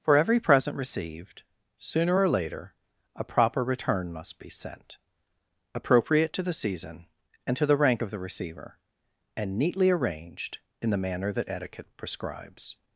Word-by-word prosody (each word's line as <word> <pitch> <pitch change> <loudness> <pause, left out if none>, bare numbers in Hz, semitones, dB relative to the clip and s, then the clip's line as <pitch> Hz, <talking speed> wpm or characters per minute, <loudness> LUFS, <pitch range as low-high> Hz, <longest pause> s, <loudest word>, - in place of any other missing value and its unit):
For 145 -1 +6
every 225 +11 +4
present 145 - +5
received, 90 - -3 0.3
sooner 175 +3 +2
or 195 -1 +4
later, 85 - -3 0.4
a - - -5
proper 125 - +2
return 120 -9 -2
must 80 -1 -5
be - - -16
sent, - - -5 0.8
appropriate 155 +6 +3
to 185 - -1
the 180 -1 -2
season 85 - 0 0.4
and 125 - 0
to 150 - +2
the 145 0 +5
rank 125 -5 +3
of 110 -4 -4
the 105 - -6
receiver, 90 -2 -2 0.6
and 100 -2 -4
neatly 180 - +2
arranged 85 - -2 0.2
in 115 - 0
the 100 - +1
manner 95 +1 -3
that - - -3
etiquette - - -10
prescribes. - - -3
120 Hz, 155 wpm, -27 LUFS, 90-155 Hz, 0.8 s, For